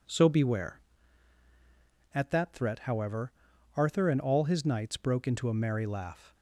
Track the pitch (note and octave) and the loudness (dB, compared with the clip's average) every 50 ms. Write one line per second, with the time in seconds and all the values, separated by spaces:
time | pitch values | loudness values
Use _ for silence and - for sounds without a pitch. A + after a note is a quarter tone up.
0 | _ - - - E3 E3 D3+ D#3 C#3 B2 A#2 G2 F2 - - - _ _ _ _ | _ -10 4 4 4 6 6 4 2 2 0 -2 -4 -8 -10 -16 _ _ _ _
1 | _ _ _ _ _ _ _ _ _ - - _ _ - - _ _ _ _ _ | _ _ _ _ _ _ _ _ _ -20 -20 _ _ -20 -20 _ _ _ _ _
2 | _ _ - C#3+ C#3 _ - E3 E3+ - - - B2+ A2 A2 - - - A#2+ A2 | _ _ -4 -4 -2 _ 0 -2 -2 -2 -4 -2 -2 -2 -2 -4 -4 -4 -2 -2
3 | G#2+ G#2 G#2 A2+ A#2+ B2+ _ _ _ _ _ _ _ _ _ C#3+ D3 D3+ - G3+ | -2 -2 -4 -6 -6 -8 _ _ _ _ _ _ _ _ _ 0 0 0 2 0
4 | F#3+ F3 C#3 C3+ C#3+ C3+ C3+ D3 D#3 C#3+ F3+ E3 C#3 D#3 B2+ A2 A2 - - - | 2 2 2 2 2 2 2 2 2 2 0 0 0 0 0 0 -2 -6 -8 -4
5 | - C3 B2+ B2+ - C3 B2 - B2+ A#2+ A2 A2 A2+ A2+ A2 A2 A2 G#2 G#2 G2 | -2 0 0 0 0 -2 -2 0 -2 -2 0 0 0 0 -2 -2 -2 -4 -4 -6
6 | F2+ F2 D#2+ - - - _ _ | -8 -10 -12 -16 -20 -20 _ _